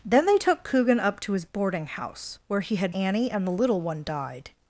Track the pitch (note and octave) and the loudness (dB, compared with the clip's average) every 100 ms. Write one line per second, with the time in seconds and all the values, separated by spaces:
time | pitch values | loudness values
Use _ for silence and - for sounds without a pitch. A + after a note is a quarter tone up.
0 | G#3 A#3+ F4 G#4 - E4 - C4 B3 A#3+ | 4 4 6 4 4 0 2 2 4 2
1 | G3 G3+ - G3 D#3+ G#3 G3 F3+ D3+ - | 0 -2 -4 -4 -4 -4 -2 -2 -8 -8
2 | A#2 - - - _ G3+ F#3 G3+ F#3 F#3 | -10 -10 -16 -16 _ -2 0 0 0 0
3 | F#3+ G#3 B3 G#3 F#3 F3+ B3 F#3+ E3 D#3 | 0 0 0 -2 -2 0 2 2 -2 -4
4 | D3+ D3+ C3 C3 - _ | -6 -6 -6 -12 -18 _